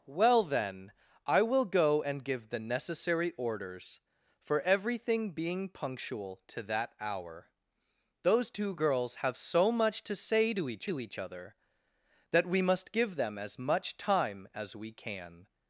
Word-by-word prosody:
Well, 225 - +6
then, 100 - -3 0.3
I - - +5
will 260 +4 +3
go 155 -6 +4
and 140 -2 -4
give 125 -5 -4
the 120 - -4
necessary 165 +8 0
orders 105 -7 -6 0.4
for 150 0 0
everything 220 +3 +1
being 175 +4 -4
punctual 105 - -7
to 115 - -8
that 110 +1 -2
hour. 90 -5 -7 0.7
Those 240 +2 +4
two 205 -1 -3
girls 130 -6 +1
have 130 -2 -2
so 180 +6 +4
much 225 -1 +2
to 205 - -2
say 220 +3 +3
to 180 - -2
each 115 - -7
to 185 -9 -3
each 115 - -8
other 90 -1 -9 0.8
that 170 +2 +5
we 185 +1 +2
must 185 +1 +2
give 225 -5 +1
them 105 -1 -2
as 100 +3 -6
much 150 +8 0
time 105 - 0
as 105 0 -7
we 110 +1 -10
can." 90 -6 -10
150 Hz, 155 wpm, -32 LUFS, -, 0.8 s, Well